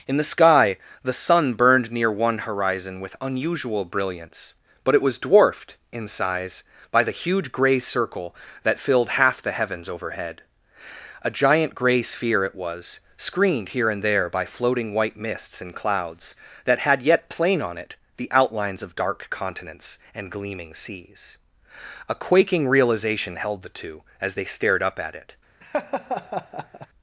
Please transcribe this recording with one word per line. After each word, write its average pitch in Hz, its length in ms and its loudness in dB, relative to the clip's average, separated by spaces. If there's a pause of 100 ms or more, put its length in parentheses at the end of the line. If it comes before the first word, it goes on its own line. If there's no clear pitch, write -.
In 135 100 0
the 151 60 0
sky 143 540 6 (260)
the 127 100 -2
sun 160 400 2
burned 120 380 4
near 117 200 2
one 110 280 0
horizon 95 600 -4
with 95 200 -8
unusual 131 640 -4
brilliance. 90 680 -6 (300)
But 135 120 4
it 143 60 6
was 131 180 0
dwarfed, 151 580 4 (140)
in 117 160 -8
size, 92 560 -4 (280)
by 117 120 4
the 117 160 -4
huge 180 320 -2
gray 135 280 2
circle 101 560 -4 (280)
that 107 160 2
filled 123 300 2
half 131 320 2
the 107 100 -4
heavens 95 360 -6
overhead. 85 540 -10 (800)
A 120 100 -2
giant 147 440 4
gray 123 260 4
sphere 113 420 0
it 95 120 -4
was, 87 440 -8 (160)
screened 170 540 0
here 117 220 0
and 101 120 -4
there 104 240 2
by 92 180 -2
floating 120 500 -2
white 110 200 0
mists - 460 -10
and 90 140 -12
clouds, 90 580 -4 (320)
that 123 140 2
had 139 240 2
yet 160 260 2
plain 170 320 0
on 87 160 -8
it - 180 -14 (220)
the 123 140 -8
outlines 107 500 0
of 90 140 -12
dark 98 340 -4
continents 87 680 -10 (160)
and 98 160 -10
gleaming 98 420 -10
seas. - 640 -12 (720)
A 123 60 -2
quaking 180 520 4
realization 110 680 2
held 104 260 -6
the 92 80 -16
two 78 320 -14 (180)
as 98 140 -4
they 98 120 -4
stared 95 380 0
up 95 140 -2
at 78 180 -10
it. - 200 -20 (1700)